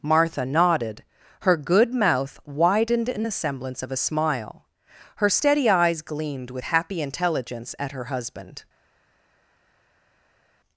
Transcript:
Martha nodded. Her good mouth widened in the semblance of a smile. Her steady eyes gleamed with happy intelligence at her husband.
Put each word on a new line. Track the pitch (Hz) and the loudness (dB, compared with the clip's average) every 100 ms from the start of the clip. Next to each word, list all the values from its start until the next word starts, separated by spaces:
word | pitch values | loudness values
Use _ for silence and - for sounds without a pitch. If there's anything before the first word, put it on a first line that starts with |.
Martha | 151 156 165 143 | 4 2 2 -2
nodded. | 127 151 175 160 113 107 _ _ _ _ | 0 2 2 2 -2 -8 _ _ _ _
Her | 190 165 | 2 2
good | 143 185 226 | 4 4 4
mouth | 247 196 131 135 - | 2 2 2 -2 -10
widened | - 143 170 208 226 240 233 | -12 2 2 4 2 0 0
in | - | -2
the | 226 | -4
semblance | - 151 135 131 131 | -2 -4 -4 -6 -6
of | 123 | -6
a | 131 | -4
smile. | - 151 156 131 110 - _ _ _ - - - | -2 0 0 0 -6 -14 _ _ _ -20 -20 0
Her | 202 | 0
steady | - 294 294 247 | 2 2 4 4
eyes | 185 170 165 | 4 4 0
gleamed | - 151 156 135 123 | -6 -4 -4 -6 -6
with | 123 | -8
happy | - 165 175 180 | 0 -2 0 -4
intelligence | 143 - 180 151 120 120 113 - | -4 -2 0 0 -4 -10 -10 -8
at | 135 | -8
her | 135 117 | -6 -6
husband. | 127 117 - 92 - - _ _ _ _ _ _ _ _ _ _ _ _ _ _ _ _ _ _ _ _ | -6 -6 -12 -14 -18 -20 _ _ _ _ _ _ _ _ _ _ _ _ _ _ _ _ _ _ _ _